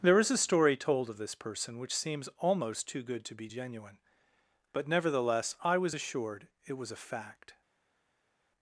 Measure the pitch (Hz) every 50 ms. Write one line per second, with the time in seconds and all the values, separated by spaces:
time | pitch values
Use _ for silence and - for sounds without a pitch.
0 | - 180 185 208 220 226 269 220 - - 185 165 156 147 135 127 - - 143 131
1 | 127 113 107 104 110 101 - _ - 113 104 - - - 117 120 127 127 - -
2 | - 160 151 147 131 - _ _ - 175 196 180 127 113 - - - - - 139
3 | 120 120 123 117 - - 117 107 113 110 110 123 127 127 117 110 104 104 104 _
4 | _ _ _ _ _ _ _ _ _ _ _ _ _ _ - 139 139 143 165 175
5 | 165 165 143 131 123 120 113 113 110 - - _ - 170 180 185 185 170 151 143
6 | - - - 135 113 107 104 101 - _ _ _ _ - 139 131 123 104 110 -
7 | - - 131 113 104 104 - _ - - - _ _ _ _ _ _ _ _ _
8 | _ _ _ _ _ _ _ _ _ _ _ _